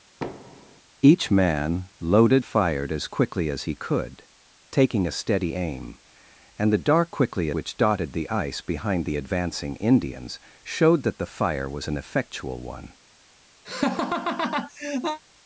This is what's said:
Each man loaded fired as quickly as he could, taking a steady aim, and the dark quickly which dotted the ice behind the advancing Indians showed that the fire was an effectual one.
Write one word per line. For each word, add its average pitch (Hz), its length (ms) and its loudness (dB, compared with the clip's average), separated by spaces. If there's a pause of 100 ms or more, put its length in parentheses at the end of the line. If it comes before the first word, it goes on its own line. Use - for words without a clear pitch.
(1000)
Each 151 300 6
man 87 560 2 (140)
loaded 113 440 6
fired 78 480 0
as 78 160 -4
quickly 90 420 0
as 71 140 -4
he 78 120 -4
could, 67 480 -4 (480)
taking 117 360 4
a 80 40 -4
steady 90 440 -2
aim, 65 460 -6 (580)
and 107 140 4
the 92 120 2
dark 165 300 2
quickly 92 460 0
which 78 240 -6
dotted 101 340 0
the 80 180 -4
ice 82 320 -4
behind 87 440 -2
the 76 100 -2
advancing 78 600 -4
Indians 73 640 0 (240)
showed 165 380 2
that 110 140 -2
the 87 100 -4
fire 71 420 -4
was 73 180 -8
an 76 100 -2
effectual 69 640 -6
one. 62 320 -12 (2500)